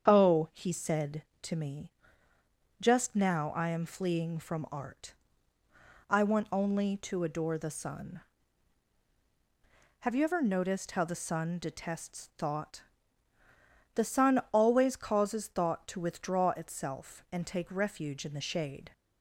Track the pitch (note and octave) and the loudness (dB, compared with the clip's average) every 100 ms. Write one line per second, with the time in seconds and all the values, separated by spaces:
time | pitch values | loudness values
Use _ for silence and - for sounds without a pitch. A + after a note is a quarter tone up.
0 | - G#3 F#3+ D#3+ D#3+ - F#3 E3+ - D#3 | 10 10 8 6 2 -6 -6 -4 -2 -2
1 | C#3+ D3+ - _ - E3 D3 C#3+ E3+ _ | -2 -8 -14 _ -6 -6 -6 -10 -14 _
2 | _ _ _ _ _ _ _ _ G#3+ B3 | _ _ _ _ _ _ _ _ 4 4
3 | - G#3 F#3+ E3+ D3+ - E3 E3 E3 - | 2 2 2 2 0 -2 -2 -2 -4 -4
4 | F#3 E3 E3 E3 - E3 D3+ D3 B2+ - | -2 0 -2 -6 -6 -6 -6 -8 -10 -14
5 | - _ _ _ _ _ _ - - - | -20 _ _ _ _ _ _ -20 -20 -20
6 | - G3+ G#3 G#3+ G#3+ G3 G3+ G3+ G3+ G3 | 0 2 4 2 0 0 0 0 0 -4
7 | - F#3 E3+ E3 D#3+ D#3+ D#3 - C#3 C#3+ | -4 -2 -2 -2 -2 -2 -4 -6 -10 -10
8 | C3+ F3+ _ _ _ _ _ _ _ _ | -12 -14 _ _ _ _ _ _ _ _
9 | _ _ _ _ _ _ _ _ _ _ | _ _ _ _ _ _ _ _ _ _
10 | B3 A#3+ D#4 F4 A#3+ F#3 F#3 F#3+ - G3 | -2 2 2 2 2 2 0 -2 -2 -2
11 | E3+ E3+ - E3 D#3+ F3 E3 - - E3 | -2 -4 -4 -4 -2 -4 -6 -8 -8 -8
12 | - - - - D#3 D3+ - - - _ | -10 -16 -18 -6 -4 -4 -8 -18 -20 _
13 | _ _ _ _ _ _ _ _ _ - | _ _ _ _ _ _ _ _ _ -4
14 | A3 - C4 C4 - G#3+ A3+ A#3+ C4 - | 0 4 4 4 2 4 6 6 2 0
15 | - G#3 G#3 A3 - - E3+ D#3+ - F#3+ | -2 0 0 -2 -4 -2 -2 -2 -8 -4
16 | E3+ - - F#3 F#3 D#3+ E3 - D3 C3+ | -4 -6 -4 2 2 0 -8 -8 -8 -8
17 | - - _ F3+ E3+ F#3 E3+ F#3+ G3+ - | -14 -20 _ -8 -4 -6 -4 -2 -4 -2
18 | D3+ C#3 D#3 D3 - F3 D3 C3+ - _ | -8 -6 -8 -8 -4 -4 -4 -8 -18 _
19 | _ _ | _ _